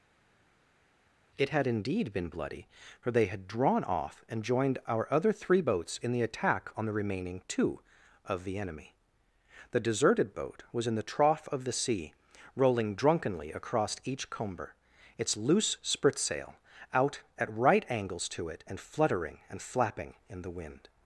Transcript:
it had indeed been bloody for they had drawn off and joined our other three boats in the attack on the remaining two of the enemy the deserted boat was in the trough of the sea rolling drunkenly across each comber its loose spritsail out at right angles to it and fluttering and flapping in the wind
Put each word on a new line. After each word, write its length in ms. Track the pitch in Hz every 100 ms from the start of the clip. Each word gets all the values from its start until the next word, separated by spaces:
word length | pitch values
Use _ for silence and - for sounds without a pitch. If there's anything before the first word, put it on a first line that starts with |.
| _ _ _ _ _ _ _ _ _ _ _ _ _ -
it 140 | 135
had 160 | 151 127
indeed 460 | 113 98 202 151
been 160 | 98 85
bloody 400 | 82 71 71 - - - -
for 100 | 123
they 160 | 117 101
had 220 | 104 95
drawn 360 | 113 143 226
off 400 | - 87 73 - -
and 140 | 113
joined 340 | 107 123 135 127 -
our 260 | 113 -
other 200 | 143 214
three 300 | 202 - 185
boats 400 | 139 92 82 -
in 100 | 120
the 100 | 123
attack 480 | 113 - 190 101 - -
on 100 | 110
the 60 |
remaining 500 | 107 101 95 90 90 -
two 320 | - 165 69 _ _ - _ -
of 180 | 92
the 140 | 95 95
enemy 380 | 95 80 - _ _ _ _ _ _ - -
the 80 | 123
deserted 540 | 110 107 147 233 117
boat 300 | - 69 - -
was 140 | 120 113
in 80 | 110
the 80 |
trough 440 | - - 151 156 -
of 160 | 139
the 80 | 127
sea 420 | - - 104 76 _ _ - - -
rolling 400 | 131 120 107 95
drunkenly 580 | 139 165 127 85 76
across 420 | 90 - 120 104 -
each 260 | - 135 -
comber 460 | - 107 85 71 - _ _ - -
its 200 | - 104
loose 400 | 113 196 - -
spritsail 760 | - - 143 - - 73 69 - _ - -
out 280 | 131 139 - _ -
at 180 | 110 110
right 300 | 131 208 -
angles 380 | 117 98 87 -
to 220 | - 82
it 140 | 78 -
and 120 | 95
fluttering 600 | - - 156 101 78 71 -
and 120 | 98
flapping 540 | - 127 110 - 71 - _
in 140 | 92
the 100 | 90
wind 380 | 87 78 69 - _